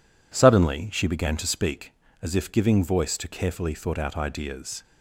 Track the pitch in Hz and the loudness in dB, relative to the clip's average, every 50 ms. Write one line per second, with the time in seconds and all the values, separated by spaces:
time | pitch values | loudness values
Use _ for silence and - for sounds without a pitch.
0 | _ _ _ _ _ _ - - - 127 117 98 87 76 69 76 85 107 - - | _ _ _ _ _ _ 0 6 8 8 8 8 4 4 0 -4 -8 -8 -4 -4
1 | - 80 85 78 87 76 78 76 - - - - 101 80 69 - - - _ _ | -2 -2 -2 -2 -2 -2 -2 -2 -4 -6 -4 -2 -2 -2 -2 -6 -12 -20 _ _
2 | _ _ _ _ - 85 85 95 - - - 117 95 113 110 101 90 - 95 90 | _ _ _ _ -8 -2 -2 -2 -2 0 -2 0 2 4 4 4 2 2 0 0
3 | 78 - - - - 90 - - - 90 - - 90 82 78 - - 87 80 82 | 0 -2 -4 -8 -10 -12 -8 -4 -4 -4 -4 -4 -6 -6 -6 -4 -6 -6 -4 -4
4 | 76 69 - 76 73 76 69 80 76 69 67 65 - - - - - _ _ _ | -4 -6 -4 -4 -6 -4 -6 -6 -8 -8 -10 -10 -12 -12 -14 -14 -16 _ _ _